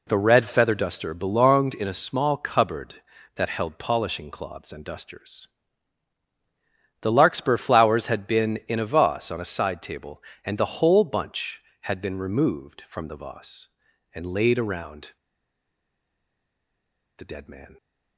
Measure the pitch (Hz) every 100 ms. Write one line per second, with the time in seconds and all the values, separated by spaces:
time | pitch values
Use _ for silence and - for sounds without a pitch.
0 | - 104 107 123 117 - 113 104 92 -
1 | 82 82 95 110 127 139 139 110 98 95
2 | - 127 147 143 - - 98 78 65 -
3 | _ - - - 90 - 85 78 - 117
4 | 101 - 73 - 78 71 - 76 73 80
5 | - - - - - _ _ _ _ _
6 | _ _ _ _ _ _ _ _ _ _
7 | 110 120 165 - - 117 - 120 113 117
8 | - 110 98 110 110 107 - 113 107 156
9 | 98 69 - 85 87 - 98 87 - 73
10 | 71 73 - - - 104 107 - 160 196
11 | 170 107 90 - - - _ _ - 95
12 | 98 95 95 107 151 76 69 - - -
13 | 78 76 69 - - - - _ _ _
14 | _ - 87 95 117 120 110 87 80 76
15 | - _ _ _ _ _ _ _ _ _
16 | _ _ _ _ _ _ _ _ _ _
17 | _ - - 73 73 69 69 - _ _
18 | _